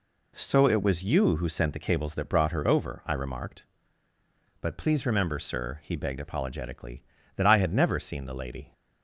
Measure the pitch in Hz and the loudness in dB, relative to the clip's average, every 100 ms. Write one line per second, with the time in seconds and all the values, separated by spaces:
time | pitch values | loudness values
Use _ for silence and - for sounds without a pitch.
0 | _ _ _ - - 139 139 110 101 85 | _ _ _ -8 2 4 6 4 2 0
1 | 95 160 190 80 85 - 80 - - 82 | 2 2 4 2 0 0 -2 -2 -2 0
2 | 76 78 73 85 78 80 80 151 80 67 | 0 -4 0 2 2 2 2 0 0 -10
3 | - 71 67 64 82 - _ _ _ _ | -6 -4 -4 -6 -8 -12 _ _ _ _
4 | _ _ _ _ _ _ 85 - 156 151 | _ _ _ _ _ _ -6 -2 0 0
5 | 127 104 90 73 - 62 60 71 - 82 | 2 2 0 -2 -4 -4 -4 -8 -6 -4
6 | 73 67 71 73 67 73 60 62 62 62 | -4 -6 -6 -4 -4 -6 -8 -10 -12 -14
7 | _ _ _ - 98 107 92 104 165 78 | _ _ _ 2 6 6 4 2 2 0
8 | - 73 65 65 65 64 67 _ _ _ | -4 -6 -8 -8 -8 -10 -14 _ _ _